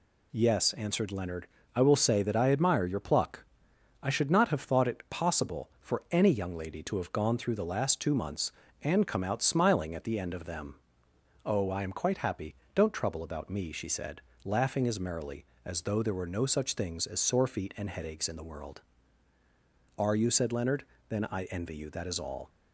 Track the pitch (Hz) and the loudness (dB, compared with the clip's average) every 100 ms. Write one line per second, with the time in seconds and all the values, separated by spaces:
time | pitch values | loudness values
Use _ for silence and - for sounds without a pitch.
0 | _ _ _ 117 117 104 - - 107 - | _ _ _ 4 4 6 2 0 -6 -4
1 | 101 98 90 90 - _ _ 123 139 143 | -4 -2 -4 -6 -10 _ _ 4 6 6
2 | - 104 98 107 131 139 180 139 90 98 | 6 4 4 2 4 4 4 2 0 -2
3 | - 143 - - - _ _ _ _ _ | 2 2 2 -8 -20 _ _ _ _ _
4 | 139 - 143 185 233 143 - 127 123 - | -4 -2 4 4 4 0 2 4 4 -2
5 | - - 170 - - 80 - _ - 120 | -12 -2 0 0 -2 -4 -10 _ -4 -4
6 | _ 170 202 113 90 85 80 78 - 101 | _ 4 6 4 -2 -6 -8 -8 -4 -4
7 | 87 - 107 117 - 107 85 95 131 - | -2 0 0 0 -2 -2 -2 -2 0 0
8 | 147 139 76 - - - - _ 143 190 | 2 0 -2 -6 -8 -8 -20 _ 0 0
9 | 202 98 92 107 - 165 185 135 80 82 | 2 0 -2 -2 0 2 4 2 -2 -6
10 | - 110 90 87 85 78 71 - _ _ | -4 -4 -4 -6 -8 -8 -10 -16 _ _
11 | _ _ _ _ - 104 98 95 95 - | _ _ _ _ -2 0 0 -2 -4 -2
12 | 185 196 110 90 78 - _ - 214 - | -2 0 -2 -2 -10 -12 _ 2 2 2
13 | 107 80 82 80 - 98 85 73 78 - | -2 -2 -6 -8 -4 -4 -4 -8 -6 -6
14 | - 71 _ _ - 107 131 139 123 101 | -6 -10 _ _ -2 0 0 0 0 -2
15 | 90 85 73 69 - _ - 87 - 104 | -4 -4 -6 -10 -14 _ -8 -4 0 0
16 | 110 92 87 95 131 143 - - 90 82 | 0 -2 -4 -2 0 0 -2 -4 -4 -4
17 | - - - 123 131 - 98 - 101 90 | -6 -2 2 2 2 0 -6 -6 -6 -6
18 | 80 78 - 78 80 76 71 69 _ _ | -8 -6 -6 -6 -10 -10 -12 -14 _ _
19 | _ _ _ _ _ _ _ _ _ - | _ _ _ _ _ _ _ _ _ -2
20 | 104 107 117 - 120 120 123 139 - _ | 2 4 4 2 2 2 0 -2 -6 _
21 | _ 107 110 95 92 92 82 78 76 87 | _ -4 -2 -4 -4 -6 -6 -8 -8 -8
22 | 87 87 71 65 62 _ _ | -6 -6 -6 -8 -10 _ _